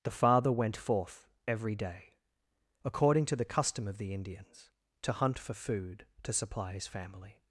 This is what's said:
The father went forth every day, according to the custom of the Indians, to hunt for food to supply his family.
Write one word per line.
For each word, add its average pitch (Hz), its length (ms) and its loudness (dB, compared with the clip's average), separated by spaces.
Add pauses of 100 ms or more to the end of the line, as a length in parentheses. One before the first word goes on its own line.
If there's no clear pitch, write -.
The 117 80 -4
father 123 400 6
went 113 240 2
forth - 520 -2 (200)
every 110 280 -2
day, 95 400 -8 (680)
according 147 440 4
to 147 80 0
the 120 100 0
custom - 420 0
of 98 120 -6
the 98 140 -4
Indians, 95 580 -10 (320)
to - 80 0
hunt 131 260 2
for - 160 -8
food 95 540 -4 (160)
to - 100 -4
supply 95 400 -4
his 95 140 -8
family. 95 520 -12 (120)